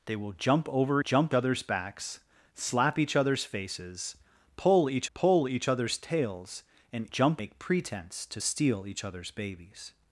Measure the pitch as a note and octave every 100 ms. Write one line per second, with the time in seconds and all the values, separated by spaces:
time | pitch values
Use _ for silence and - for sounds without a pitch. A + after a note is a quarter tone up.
0 | - G#2+ G#2 F#2+ B2+ D3+ D3+ C3+ C3 C#3+
1 | C#3+ C3 D#3+ B2+ B2+ B2 - G2 F#2 -
2 | - - _ _ _ - - B2 C#3 D#3
3 | D3 D3 C#3 C3+ - G2+ F#2+ - F2+ F2+
4 | - - _ _ _ - F3+ F#3+ C#3 B2+
5 | - - F3+ F3+ C3 B2+ C#3 B2+ A#2 -
6 | - E3 A#2 F2+ F2+ - _ _ _ A#2
7 | A2+ - C3+ D#3+ G#2 _ - F3+ - G2+
8 | E2+ - - A2 - - D3 G#2 G2 F#2+
9 | G2+ F2+ F2 - G2+ F2+ F2 - - _
10 | _